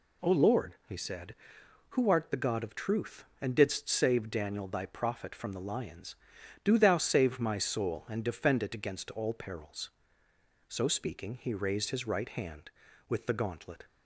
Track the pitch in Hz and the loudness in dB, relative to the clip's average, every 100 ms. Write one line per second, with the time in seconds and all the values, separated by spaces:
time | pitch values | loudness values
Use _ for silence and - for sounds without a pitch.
0 | _ _ 175 180 170 240 87 - _ 92 | _ _ 2 6 6 6 0 -14 _ -10
1 | - 90 87 - - - - - _ - | -6 -8 -10 -16 -20 -20 -20 -20 _ 0
2 | 233 170 - 135 127 113 110 - - 208 | 4 4 2 -2 0 -2 -4 -6 0 0
3 | - - - _ 131 123 143 - - - | -2 -12 -20 _ -2 6 6 4 -4 2
4 | 135 123 110 110 101 101 95 95 95 - | 4 4 0 -4 -2 -4 -4 -6 -6 -2
5 | 117 117 - - 107 92 95 113 104 82 | -2 -2 -12 -8 -8 -6 -6 -6 -8 -12
6 | - - _ - - - - 220 208 170 | -16 -18 _ -20 -20 -4 2 6 6 6
7 | - 147 131 127 117 104 - 110 95 80 | 4 4 4 2 -2 0 -2 -2 -2 -2
8 | - 110 110 - 151 131 104 107 104 95 | -6 -4 -4 0 2 2 -2 -6 -8 -8
9 | - 110 110 113 - 85 76 - - _ | -10 -6 -4 -6 -8 -10 -12 -12 -12 _
10 | _ _ _ _ _ _ _ - 131 - | _ _ _ _ _ _ _ -2 0 0
11 | - - 95 127 127 101 98 101 - 127 | -4 -8 -10 -6 -6 -2 -2 -2 -2 -4
12 | 117 95 117 - 90 76 - _ - - | -2 -4 -4 -6 -8 -10 -18 _ -20 -20
13 | _ 113 - 110 104 82 - 85 - _ | _ -4 -2 -2 -2 -6 -14 -16 -18 _